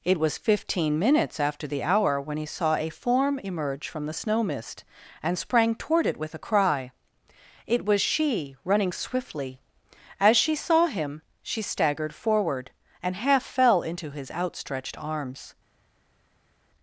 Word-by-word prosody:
It 180 0 +2
was 155 -1 0
fifteen 175 -8 +1
minutes 265 - +3
after 145 +1 -1
the 145 -1 -3
hour 180 -5 +3
when 150 +2 -5
he 155 0 -5
saw 155 0 0
a 155 +1 -1
form 265 - +1
emerge 155 -7 -4
from 150 -2 -6
the 155 - -5
snow 220 +7 0
mist, 115 - -6 0.4
and 175 +3 -1
sprang 230 +2 +3
toward 325 +7 +1
it - - 0
with 155 +1 -7
a - - -11
cry. 165 - +2 0.7
It 240 0 +1
was 205 -1 +3
she, 210 - 0
running 195 -1 +2
swiftly; 140 - -5 0.6
as 215 +4 +7
she 310 +7 +4
saw 330 +2 +4
him, 155 - -4 0.2
she 220 - -3
staggered 155 -5 -1
forward, 175 - 0 0.3
and 180 0 -2
half 265 +4 +3
fell 245 -8 +4
into 165 -2 -6
his 140 -2 -9
outstretched 140 -7 -5
arms. 150 -4 -6
175 Hz, 155 wpm, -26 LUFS, 150-225 Hz, 0.7 s, as